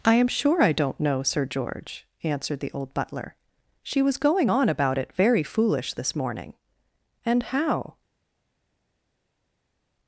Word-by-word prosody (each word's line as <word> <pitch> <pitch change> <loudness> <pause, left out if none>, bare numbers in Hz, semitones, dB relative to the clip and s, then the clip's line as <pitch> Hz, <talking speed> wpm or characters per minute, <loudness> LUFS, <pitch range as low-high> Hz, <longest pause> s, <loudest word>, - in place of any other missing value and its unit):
"I 225 0 +6
am 245 +1 +5
sure 300 +6 +2
I 160 - +6
don't 145 -3 -1
know, 140 -3 0
Sir 140 +1 +1
George," 135 -2 -7 0.2
answered 145 -2 -3
the - - -6
old 135 -1 -7
butler. - - -6 0.5
"She 275 - 0
was 275 0 +2
going 295 0 +3
on 260 -3 +3
about 135 -2 +1
it 130 - -4
very 195 -2 +4
foolish 220 +8 0
this - - -3
morning." - - -5 0.7
"And 240 +1 +2
how 295 +4 -2
210 Hz, 145 wpm, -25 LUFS, -, 0.7 s, I